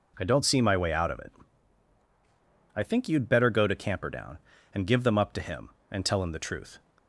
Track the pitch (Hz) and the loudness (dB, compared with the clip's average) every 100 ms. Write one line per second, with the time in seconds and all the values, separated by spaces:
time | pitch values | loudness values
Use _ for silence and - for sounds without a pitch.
0 | _ - 98 135 135 135 113 95 87 80 | _ -8 0 2 2 4 4 4 2 0
1 | 82 64 - - - _ _ _ _ _ | -2 -4 -12 -20 -20 _ _ _ _ _
2 | _ _ _ _ _ _ _ - 107 233 | _ _ _ _ _ _ _ -6 -2 -2
3 | 247 156 110 120 123 110 104 95 - 92 | 0 -2 2 4 4 4 2 0 -4 -4
4 | 76 65 52 87 _ - _ 101 92 123 | -6 -10 -12 -18 _ -20 _ -6 0 2
5 | 123 104 101 - 87 71 53 _ _ 101 | 4 2 0 -4 -8 -10 -12 _ _ -6
6 | - 101 90 78 - 85 - - _ _ | -2 -2 -2 -6 -8 -10 -10 -20 _ _